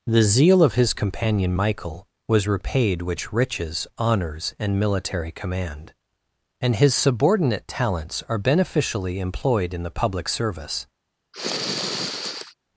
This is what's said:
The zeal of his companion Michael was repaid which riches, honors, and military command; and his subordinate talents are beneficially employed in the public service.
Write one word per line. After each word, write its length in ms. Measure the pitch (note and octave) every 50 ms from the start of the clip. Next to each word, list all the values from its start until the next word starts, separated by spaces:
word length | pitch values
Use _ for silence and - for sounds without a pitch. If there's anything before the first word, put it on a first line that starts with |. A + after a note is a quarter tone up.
| _
The 160 | A#2 A2+ A2+ A2
zeal 400 | G2+ G#2 B2 D3 F3+ F#3+ F#3 E3+
of 100 | C#3 -
his 200 | B2 B2 A2+ -
companion 600 | - G#2+ G2 - - A2+ A2 G#2+ G2+ F#2 F2+ F2+
Michael 540 | F2+ G2 A2 G#2 - - E2+ D#2+ F2+ - _ _ _ _
was 200 | - A2+ G#2+ F#2
repaid 540 | G#2 G2+ F#2 - - - C3+ B2 G#2 F#2 F2
which 320 | F2 F2 F2 E2+ - - G2+
riches, 520 | A2+ B2+ - - - E2+ F#2 F2 - - - _
honors, 560 | - A#2 A2+ A#2 G2+ F2 D#2+ D2+ D#2+ - - -
and 220 | - A2 G2+ G2 G2
military 520 | G#2 G#2 G2 F#2+ - - - F2+ E2 D#2+
command; 640 | - - - F#2 F2+ F#2+ F#2 E2+ D2 D2 D#2 - _ _ _ _ _ _ _ _ _ _ _ _ _ _
and 140 | B2+ B2 A2+
his 200 | G2 C#3 C#3 -
subordinate 720 | - - C#3+ B2+ G#2+ C3+ E3 G#3+ G3+ E3+ B2+ G#2+ - -
talents 560 | - - - B2+ A2 F#2 E2+ E2 D#2 - - - -
are 80 | A#2
beneficially 840 | G#2 G2 B2+ C#3+ F3+ F#3 - - D#3 C#3 - - G#2 F#2 F#2 F2+ F#2+
employed 540 | F#2 F#2 - - - C#3 B2 G#2 F2+ F2 F2+
in 100 | F2 E2+
the 80 | E2+
public 380 | - - - A2 F#2 F2+ E2 -
service. 580 | - - A#2 A2 F2 D#2 D2 - - - - _ _ _ _ _ _ _ _ _ _ - - - - - - - - - - - - - - - - - - - - - - - _ _ _ _ _